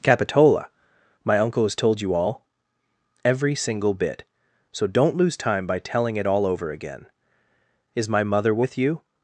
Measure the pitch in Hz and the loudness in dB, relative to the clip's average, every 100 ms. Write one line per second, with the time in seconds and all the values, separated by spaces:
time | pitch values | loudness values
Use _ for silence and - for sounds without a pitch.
0 | - 123 - 139 151 98 - _ _ _ | 4 2 2 4 6 4 -4 _ _ _
1 | _ _ 113 107 113 120 107 - 113 104 | _ _ -2 0 0 0 -2 2 0 0
2 | 98 87 92 120 _ _ _ _ _ _ | -2 -2 -2 -6 _ _ _ _ _ _
3 | _ _ 123 131 143 143 - 107 104 95 | _ _ -2 0 -2 -2 -4 0 0 0
4 | 82 - - _ _ _ _ - 101 110 | -4 -4 -18 _ _ _ _ -6 0 2
5 | 156 175 180 - 120 101 90 92 - 120 | 2 2 -2 0 -4 -2 -2 -6 -4 -4
6 | 120 107 98 98 98 87 82 76 76 67 | -2 -2 0 0 0 -2 -6 -8 -12 -14
7 | - _ _ _ _ _ _ _ _ - | -18 _ _ _ _ _ _ _ _ -8
8 | 107 107 104 104 107 110 131 - 131 160 | -2 0 2 0 2 0 -2 -2 -2 -2
9 | _ _ | _ _